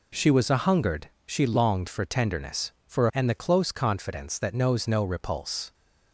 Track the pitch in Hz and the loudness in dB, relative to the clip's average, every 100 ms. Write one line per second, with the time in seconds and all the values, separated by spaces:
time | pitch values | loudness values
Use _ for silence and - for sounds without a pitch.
0 | _ - 156 131 117 131 190 185 107 76 | _ 0 4 4 4 2 4 2 2 -2
1 | - _ - - 135 120 117 95 90 - | -8 _ -10 0 2 4 2 0 -4 -6
2 | 98 131 113 82 67 - - _ _ - | -4 -2 -2 -2 -6 -8 -8 _ _ 0
3 | 117 135 123 110 - 180 180 - 123 98 | 2 2 0 -2 2 2 2 -2 -2 0
4 | - - 71 - 104 120 127 120 - 110 | -4 -8 -8 -6 -4 0 0 0 0 0
5 | 98 87 - 80 - - - _ _ _ | 0 -4 -4 -6 -4 -10 -10 _ _ _
6 | _ | _